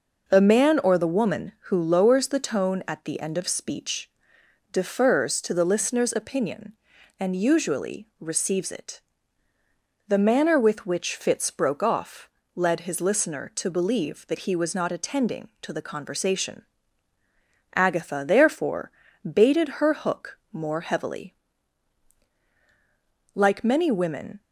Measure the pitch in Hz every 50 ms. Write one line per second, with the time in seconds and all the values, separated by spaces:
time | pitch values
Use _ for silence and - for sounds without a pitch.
0 | _ _ _ _ _ _ 190 196 196 202 220 240 269 302 320 302 - 185 185 170
1 | 170 165 165 196 233 202 156 95 82 - _ _ _ - 208 175 165 160 170 175
2 | 196 233 254 269 262 - - 269 269 - 226 202 190 185 190 190 - - 156 -
3 | _ - 147 - 151 160 156 175 180 - - - _ - 143 - - - - -
4 | - _ _ _ _ _ _ _ _ _ _ _ _ _ - 190 180 - - -
5 | 247 262 196 147 113 143 - - - - 175 175 170 175 202 214 - - 254 240
6 | 247 233 - 220 220 - - 269 233 156 - - - - - _ _ _ _ -
7 | - _ _ _ 190 190 185 185 202 254 320 320 269 185 147 117 78 58 67 -
8 | 214 _ _ _ - 160 160 - - - 196 190 - - - - _ - - -
9 | _ _ _ _ _ _ _ _ _ _ _ _ _ _ _ _ _ _ _ _
10 | _ - 202 196 202 214 233 269 311 330 330 285 226 214 214 - - 180 175 170
11 | - - - - - 190 - - - - _ - 170 135 143 - 196 226 185 -
12 | 175 - - - - _ _ _ _ _ _ 180 175 170 170 165 170 - 170 -
13 | 170 185 202 - - 180 151 135 117 - _ - - 196 156 180 175 190 254 233
14 | 151 143 156 - - - 165 - - 196 185 170 170 165 - 190 175 175 175 170
15 | - - - 277 254 190 - - - - _ _ - - 156 156 - - - 147
16 | 139 139 139 - - 190 190 185 - - - - _ _ _ _ _ _ _ _
17 | _ _ _ _ _ _ _ _ _ _ _ _ _ _ - - 185 190 175 170
18 | 170 - - 143 139 143 185 247 302 302 - - 160 143 - 85 - - _ _
19 | _ _ _ _ _ 170 151 202 214 262 285 330 330 277 - - 294 311 294 -
20 | - - - - - - - _ _ _ - 160 160 151 151 160 170 - 175 160
21 | - 107 65 - - 185 _ _ _ _ _ _ _ _ _ _ _ _ _ _
22 | _ _ _ _ _ _ _ _ _ _ _ _ _ _ _ _ _ _ _ _
23 | _ _ _ _ _ _ _ 190 202 202 202 - - 220 254 311 359 320 226 175
24 | 180 165 147 82 - - - 202 _ _